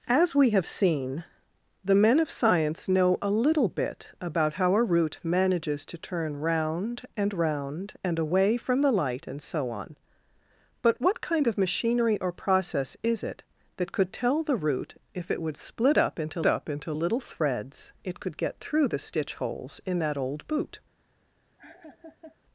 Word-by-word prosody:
As 320 +6 +4
we 280 -3 +7
have 195 -5 +3
seen, 155 -6 0 0.6
the 195 0 +5
men 220 +8 +6
of 320 - +1
science 165 -8 +2
know 185 -1 +4
a 200 - 0
little 250 +2 +3
bit - - -5
about 160 -3 0
how 185 +1 +2
a 225 - +5
root 170 -7 +1
manages 170 -4 0
to 170 - -9
turn 160 -3 -4
round 165 +9 -1
and 205 -1 0
round 160 +2 -2
and 170 -3 -1
away 190 +8 +3
from 250 +3 0
the 285 -1 +4
light 150 - -1
and 145 - -7
so 145 -3 -1
on, 105 -5 -8 0.9
but 235 -1 +3
what 385 +6 +2
kind 325 -4 +1
of 230 -3 +1
machinery 225 +4 +2
or 180 - -1
process 175 -8 0
is 230 -2 0
it - - -6 0.3
that 180 -1 -3
could 190 -1 +1
tell 270 +6 +1
the 290 -5 +1
root 150 -7 -2 0.2
if 175 -1 -7
it - - -1
would 155 -2 -4
split 270 +6 +1
up - - +2
into 155 +2 -4
up - - +2
into 150 +2 -4
little 170 - 0
threads - - -4
it - - -6
could - - -6
get - - -3
through 300 -2 +1
the - - -2
stitch - - -3
holes - - -5
in 180 -2 -1
that 150 -2 -1
old 140 +3 -4
boot? 305 0 -3
185 Hz, 175 wpm, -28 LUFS, 155-230 Hz, 0.9 s, we